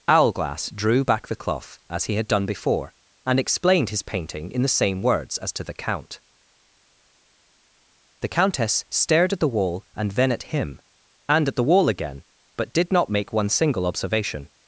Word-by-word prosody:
Owlglass -, -, +3 dB
drew 110 Hz, +5 st, +2 dB
back 130 Hz, -, 0 dB
the -, -, -4 dB
cloth, -, -, -6 dB
as -, -, -2 dB
he 105 Hz, -, -2 dB
had 110 Hz, +1 st, -1 dB
done 105 Hz, -2 st, +2 dB
before, 100 Hz, -4 st, -2 dB, 0.3 s
and 130 Hz, 0 st, +3 dB
explained 175 Hz, -, +3 dB
his 105 Hz, -1 st, -2 dB
painting 80 Hz, -2 st, -7 dB
in 125 Hz, -, -1 dB
the 135 Hz, -, +2 dB
same 95 Hz, -7 st, +2 dB
words -, -, 0 dB
as -, -, -4 dB
to -, -, -5 dB
the -, -, -9 dB
Count. -, -, -6 dB, 2.0 s
The -, -, -2 dB
Countess 165 Hz, -, +2 dB
stared 175 Hz, +4 st, +4 dB
at 195 Hz, -, -4 dB
the 155 Hz, -, +2 dB
wall 95 Hz, -6 st, -2 dB
and 105 Hz, -2 st, -3 dB
then 130 Hz, +4 st, +3 dB
at 120 Hz, -, -2 dB
him, 105 Hz, -, -4 dB, 0.5 s
and 150 Hz, 0 st, +4 dB
at 135 Hz, -, -2 dB
the 125 Hz, -, +3 dB
wall 180 Hz, +8 st, +5 dB
again, 75 Hz, -9 st, -4 dB, 0.3 s
but -, -, -4 dB
did 170 Hz, +2 st, +1 dB
not 180 Hz, -2 st, +3 dB
make 105 Hz, 0 st, -2 dB
one 105 Hz, -2 st, +1 dB
single 120 Hz, -, +2 dB
observation. 90 Hz, -5 st, -2 dB
110 Hz, 180 wpm, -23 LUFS, 100-150 Hz, 2.0 s, wall